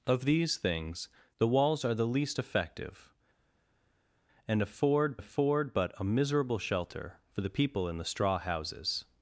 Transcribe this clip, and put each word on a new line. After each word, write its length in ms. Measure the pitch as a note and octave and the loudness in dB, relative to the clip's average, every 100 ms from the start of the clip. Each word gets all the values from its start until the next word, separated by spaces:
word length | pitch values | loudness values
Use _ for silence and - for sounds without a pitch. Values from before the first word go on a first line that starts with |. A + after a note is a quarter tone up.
| - | 0
Of 180 | B2+ | 0
these 320 | C3 D#3+ E3 - | 2 2 0 -2
things 520 | F#2 E2 D#2+ F2 - - _ _ | -2 -2 -4 -8 -12 -18 _ _
the 100 | A#2 | 4
walls 380 | B2+ D3 D#3 | 4 4 2
are 80 | A#2+ | -2
the 140 | A2 A#2 | 0 0
least 320 | C3 C#3+ - | 0 -2 -4
effective, 720 | - G#2 E2 - - - - _ _ _ _ _ _ _ _ _ _ _ _ _ - | -2 -2 -2 -8 -12 -12 -20 _ _ _ _ _ _ _ _ _ _ _ _ _ -2
and 120 | G#2+ | 0
afford 600 | G2+ - C#3+ D3 D3+ B2+ | 0 2 2 4 2 -4
afford 600 | - - C#3+ D3 C#3+ | -6 0 2 2 0
but 180 | G#2+ F2+ - | 0 -2 -2
a 60 | |
miserable 520 | F#2+ A#2 C#3+ D3 B2+ A2 | 0 2 2 0 0 -2
shelter 600 | - F#2 E2+ D#2+ D#2+ - _ | 0 -2 -2 -8 -10 -14 _
for 120 | - | -6
the 100 | F#2+ | -4
people 360 | - C#3 G2+ F2 | 0 0 0 -2
in 100 | E2 | -4
the 100 | E2 | -6
straw 300 | - G2+ F#2 | -2 0 0
houses. 680 | F2+ E2 D#2 - - - - _ | -2 -4 -4 -8 -6 -8 -10 _